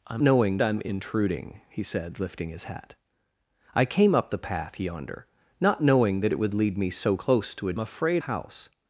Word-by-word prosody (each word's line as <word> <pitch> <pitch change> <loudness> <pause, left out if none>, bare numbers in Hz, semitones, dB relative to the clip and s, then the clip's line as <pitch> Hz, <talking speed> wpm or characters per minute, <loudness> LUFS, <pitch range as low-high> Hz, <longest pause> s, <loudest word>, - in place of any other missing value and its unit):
"I'm 115 +4 -3
knowing 120 -9 +5
I'm 105 -1 +2
intruding," 100 -2 -3
he - - -7
said, 85 0 -5
lifting 90 -3 -6
his 85 +1 -10
hat. - - -13 0.8
"I 125 - +6
came 200 +9 +5
up - - +1
the - - -2
path - - -7
yonder, 85 -8 -8 0.3
not 195 -4 +3
knowing 120 -9 +5
that 110 +1 +1
it - - 0
would 105 -2 -1
lead 105 -2 +1
me 95 -2 -1
so 100 +2 +1
close 115 +1 +1
to 95 - -5
a 90 - -2
afraid 160 +11 -1
house." 160 - -7
105 Hz, 190 wpm, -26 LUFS, 95-125 Hz, 0.8 s, I